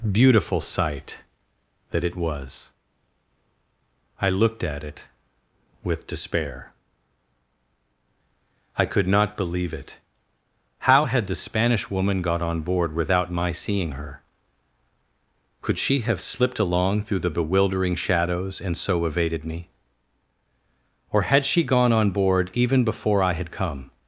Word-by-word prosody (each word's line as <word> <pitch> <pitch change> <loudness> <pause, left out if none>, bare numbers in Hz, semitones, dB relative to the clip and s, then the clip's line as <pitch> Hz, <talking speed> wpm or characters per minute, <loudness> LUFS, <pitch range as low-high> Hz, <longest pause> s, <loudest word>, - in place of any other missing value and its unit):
Beautiful 115 +2 +5
sight 75 -3 -3 0.7
that 85 - -1
it 85 0 -2
was 75 -7 -5 1.5
I 95 - +2
looked 110 +4 +1
at 75 -4 -4
it 75 -1 -11 0.8
with - - -4
despair. 70 -6 -4 2.1
I - - +4
could 100 -3 0
not 105 +2 +2
believe 90 -3 -3
it. 70 - -13 0.8
How 135 +3 +6
had 125 -7 0
the 95 - -2
Spanish 115 +4 0
Woman 95 0 0
got 85 -1 -1
on 85 -1 -2
board 85 -1 -1
without 90 +2 +1
my 85 0 -1
seeing 90 -1 -2
her? 75 +1 -11 1.4
Could - - -2
she 135 +1 +3
have 110 -6 -1
slipped 125 -3 0
along 95 +2 +1
through 105 -2 -2
the 90 - -1
bewildering 95 +2 +1
shadows 90 +1 -1
and 90 -3 -3
so 85 -3 +1
evaded 80 -1 -1
me; 80 +2 -8 1.4
or - - +3
had 140 0 +4
she 155 +5 +4
gone 125 -1 +4
on 110 -3 +3
board 95 -1 +1
even 125 +1 +3
before 105 -2 +1
I 90 -1 +2
had 85 +1 -6
come? 70 -8 -5
90 Hz, 130 wpm, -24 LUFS, 85-105 Hz, 2.1 s, How